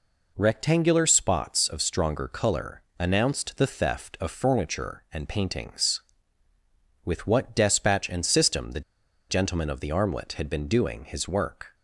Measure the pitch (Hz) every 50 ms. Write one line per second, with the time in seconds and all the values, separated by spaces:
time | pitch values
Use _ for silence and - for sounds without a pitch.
0 | _ _ _ _ _ _ _ - 98 110 113 - - 151 160 170 160 170 165 165
1 | 160 160 - - - - 92 73 - - - - - - - 76 - - - 92
2 | 82 78 73 69 67 62 - - - 113 87 65 57 - - - _ _ _ _
3 | 87 90 95 101 117 135 139 - - - - - 135 - - - - 69 60 -
4 | - - - - 98 78 - - - 131 135 117 80 - - - - 50 - -
5 | _ _ - 78 73 - - 107 98 87 - 71 57 55 - - - - - -
6 | _ _ _ _ _ _ _ _ _ _ _ _ _ _ _ _ _ _ _ _
7 | _ 110 - - - 98 98 131 - - - 120 107 101 - - - 107 101 98
8 | - - - 87 80 - - 156 156 - - 69 60 58 62 78 - _ _ _
9 | _ _ _ _ _ _ - 92 95 95 92 85 80 73 69 71 - 73 76 90
10 | 107 98 73 58 55 - - - 80 69 - 73 73 73 110 120 104 69 57 53
11 | - - - 73 - - 85 101 85 - - _ - - _ _